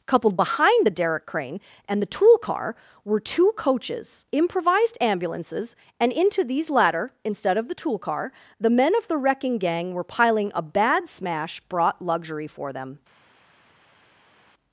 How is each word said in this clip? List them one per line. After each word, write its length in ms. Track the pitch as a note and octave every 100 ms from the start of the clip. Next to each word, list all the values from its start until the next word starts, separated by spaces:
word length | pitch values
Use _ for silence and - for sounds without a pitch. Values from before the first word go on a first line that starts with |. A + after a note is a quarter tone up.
Coupled 320 | - B3+ A3
behind 520 | F#3+ F3 - E4 A#4+
the 60 | C4
derrick 360 | E3+ E3 D#3 -
crane 320 | E3+ B2+ F3 - - -
and 120 | G3+
the 60 | G3+
tool 320 | - G#4 A#4
car 360 | - - C#3 - - _
were 160 | G3+ G#3
two 340 | - - F#4
coaches, 680 | A4 C#4+ B3+ - C#3+ - - -
improvised 640 | C4+ F4 F#4+ E4+ F#4+ A4+ -
ambulances, 760 | A3+ F#3 E3+ E3 E3+ E3 A3+ - _ _
and 120 | A#3+
into 320 | B3 G4 G4+
these 260 | A#3+ C4 D#4+
latter, 440 | C4+ F3+ E3 A#3+ _
instead 340 | A3+ G3+ G3 F#3
of 120 | A#3+
the 60 |
tool 240 | F4 E4 G#3
car, 340 | - D3 G#3+ - - _
the 100 | A3+
men 260 | A#3+ C#4
of 120 | A4+ -
the 100 | D#4
wrecking 420 | C4 C4+ B3+ A#3
gang 340 | F3 E3 F3+
were 100 | F3+
piling 480 | F3 - A#3 G#3+ G3+
a 100 | -
bad 440 | D#3+ G3+ A3+ E4+ F4
smash 540 | - F#3 D#3+ E3 -
brought 400 | _ F3+ E3+ -
luxury 460 | F3 E3+ D#3+ D#3 D3+
for 260 | - C#3+
them. 260 | C3 C3 C#3 _ _ _ _ _ _ _ _ _ _ _ _ _ _ _ _ _